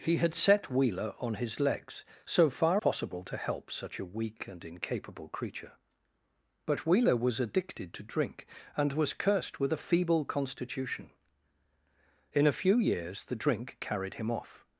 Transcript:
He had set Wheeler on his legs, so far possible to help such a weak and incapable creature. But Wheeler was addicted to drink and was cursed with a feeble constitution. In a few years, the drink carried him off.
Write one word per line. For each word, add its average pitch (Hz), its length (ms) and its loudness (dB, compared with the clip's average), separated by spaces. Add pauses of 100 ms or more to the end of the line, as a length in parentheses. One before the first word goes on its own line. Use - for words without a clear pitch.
He 165 140 4
had 160 160 2
set - 380 4
Wheeler 110 480 2
on 117 160 -2
his 113 240 -4
legs, - 440 -2 (220)
so 165 240 4
far 170 320 2
possible 113 500 0
to - 100 -6
help - 340 -4
such - 300 -8
a 101 60 -4
weak 110 420 -4
and 87 160 -10
incapable 85 640 -8
creature. - 460 -8 (920)
But 143 220 -2
Wheeler 180 300 6
was 120 240 2
addicted 110 540 -2
to - 80 -10
drink 110 440 -2 (300)
and 147 160 2
was 147 200 0
cursed - 460 0
with 139 140 2
a 147 40 0
feeble 165 460 2
constitution. 131 880 -4 (1200)
In 147 160 4
a 143 60 6
few 208 260 4
years, 98 460 0
the 127 100 -2
drink 120 460 -2
carried 95 320 -4
him 113 180 -4
off. - 340 -8 (140)